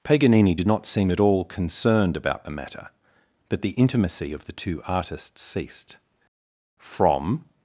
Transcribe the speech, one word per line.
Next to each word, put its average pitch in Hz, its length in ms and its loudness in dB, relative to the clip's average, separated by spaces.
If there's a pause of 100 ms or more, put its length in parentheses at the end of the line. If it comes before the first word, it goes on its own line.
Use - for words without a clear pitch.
Paganini 113 520 6
did 87 160 0
not 107 200 0
seem 98 240 0
at 101 100 0
all 98 240 4
concerned 98 720 -2
about 71 280 -6
the 78 60 -12
matter, 71 400 -12 (580)
but - 140 -4
the 101 80 -2
intimacy 107 600 0
of 73 140 -12
the - 60 -14
two 85 340 -8
artists - 560 -6
ceased. - 560 -12 (800)
From 82 680 0 (180)